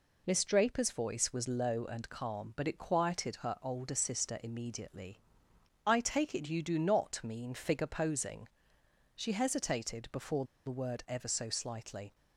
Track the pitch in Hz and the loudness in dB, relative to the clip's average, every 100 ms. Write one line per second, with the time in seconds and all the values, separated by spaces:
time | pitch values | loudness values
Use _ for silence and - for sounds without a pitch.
0 | _ _ - 185 - 202 240 - 240 - | _ _ 0 2 6 6 6 2 0 0
1 | 113 113 - 123 120 123 123 117 117 113 | -2 0 0 0 0 2 4 2 0 -6
2 | 113 - 120 104 110 113 143 - - 170 | -8 -6 -4 -4 -6 -2 -2 -2 2 4
3 | 170 175 127 - 123 - 131 127 131 135 | 4 0 -4 -4 -4 -2 -4 -4 -2 0
4 | - 123 - 113 117 117 120 - 98 98 | 0 0 -2 -2 -4 -6 -6 -8 -10 -10
5 | 92 98 _ - _ - _ _ 208 233 | -12 -14 _ -20 _ -20 _ _ 2 4
6 | 233 285 302 - 147 165 160 165 165 208 | 4 2 2 -2 0 -2 2 4 6 4
7 | - - 113 113 123 123 - 147 151 - | 4 -6 -6 -6 -6 -4 0 0 0 0
8 | 156 143 - 107 110 _ _ _ _ _ | 0 0 -2 -6 -14 _ _ _ _ _
9 | _ - - 202 262 - - 127 - 117 | _ -6 -2 0 2 0 0 0 -2 -6
10 | - 131 - 147 131 _ - 127 127 120 | -6 -8 0 0 0 _ -6 -2 -2 -4
11 | - 123 117 - 113 - 123 113 - 101 | -4 -6 -2 -2 0 -2 -2 -6 -8 -10
12 | 101 _ _ | -10 _ _